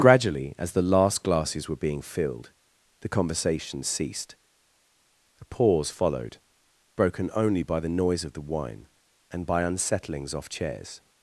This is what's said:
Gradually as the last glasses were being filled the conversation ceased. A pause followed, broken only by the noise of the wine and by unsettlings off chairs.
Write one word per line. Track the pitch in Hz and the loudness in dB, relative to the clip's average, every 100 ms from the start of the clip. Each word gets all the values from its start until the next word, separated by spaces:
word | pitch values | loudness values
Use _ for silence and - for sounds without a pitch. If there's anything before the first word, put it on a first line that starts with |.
Gradually | 127 127 113 71 67 - | 10 8 4 -2 -6 -6
as | 85 | -2
the | 95 | 0
last | 90 95 98 - | 4 6 6 2
glasses | 95 82 78 78 73 | 0 0 0 -6 -6
were | |
being | 76 80 71 | -4 -4 -4
filled | - - 76 58 - _ _ _ _ _ | -6 -4 -4 -4 -14 _ _ _ _ _
the | 104 | -4
conversation | - 85 80 90 80 - 69 | -2 0 0 -2 -2 -4 -8
ceased. | 67 - 76 - - - _ _ _ _ _ _ _ _ _ _ | -6 -4 -6 -6 -12 -18 _ _ _ _ _ _ _ _ _ _
A | |
pause | - - 117 82 71 | -20 4 6 6 0
followed, | - 87 65 57 - _ _ _ _ _ | 0 0 0 -8 -14 _ _ _ _ _
broken | - 95 - 92 | 0 0 2 -4
only | 107 110 92 | 0 2 0
by | 78 80 | 0 -2
the | 82 | 0
noise | 87 90 87 | 0 2 0
of | 80 | -4
the | 78 | -10
wine | 73 80 65 52 - _ _ _ _ | -6 -6 -6 -10 -20 _ _ _ _
and | 85 | -8
by | 85 85 | -2 0
unsettlings | 87 92 - 98 - 73 69 | 0 -2 -2 -2 -2 -8 -6
off | 76 - | -10 -10
chairs. | - 82 50 50 - _ _ | -8 -6 -6 -14 -20 _ _